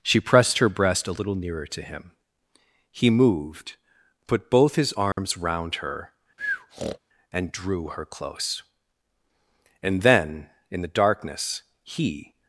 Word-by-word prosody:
She 115 - +5
pressed 125 +2 +6
her 115 - +5
breast 95 -1 +1
a 95 - -3
little 100 +2 -4
nearer 85 -5 -7
to - - -9
him, 90 - -14 0.8
he 120 - +3
moved, 110 - +2 0.5
put - - -2
both 140 +4 +6
his 150 -5 +2
arms 100 -1 -2
round 85 -1 -3
her, - - -8 1.2
and 90 -2 -4
drew 95 -4 -5
her - - -9
close. - - -6 1.2
And 95 0 -1
then, 80 - +4 0.2
in 90 -1 -6
the 85 - -6
darkness, 105 -2 0 0.2
he 75 - -6
95 Hz, 130 wpm, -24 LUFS, 85-110 Hz, 1.2 s, pressed